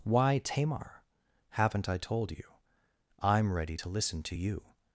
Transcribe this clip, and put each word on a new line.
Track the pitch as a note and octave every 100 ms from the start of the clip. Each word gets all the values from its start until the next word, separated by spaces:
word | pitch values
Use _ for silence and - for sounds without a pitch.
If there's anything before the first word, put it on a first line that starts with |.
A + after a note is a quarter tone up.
'Why, | A2+ A#2 C3+ C#3
Tamar, | - - D3+ C#3 - - _ _ _ _ _
haven't | - G#2+ G#2 F#2+
I | F2+
told | - A2+ G#2
you | D2+ - _ _ _ _ _ _ _
I'm | G2 G#2+ G#2+
ready | F2+ D#2+
to | D#2+ F2+
listen | G2+ - E2
to | -
you. | E2+ F#2 F#2+ - _ _